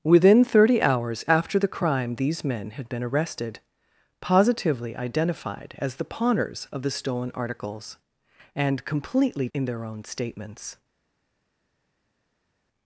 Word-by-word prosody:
Within 190 +8 +9
thirty 230 -1 +6
hours 120 -4 +1
after 165 +5 +3
the 200 - +2
crime 135 -11 -2
these 140 +7 -2
men 115 -7 -4
had 120 +1 -11
been 125 -2 -5
arrested, 120 -4 -3 0.6
positively 175 - +2
identified 130 -3 -4
as 135 -1 -5
the - - -4
pawners 235 -1 -2
of 140 - -7
the 140 - -2
stolen 125 -2 -4
articles, 110 -3 -8 0.6
and 135 -2 -1
completely 150 - -1
in 135 -3 -3
their 115 -2 -6
own 110 -1 -11
statements. 105 -4 -9
135 Hz, 120 wpm, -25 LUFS, 120-170 Hz, 0.6 s, Within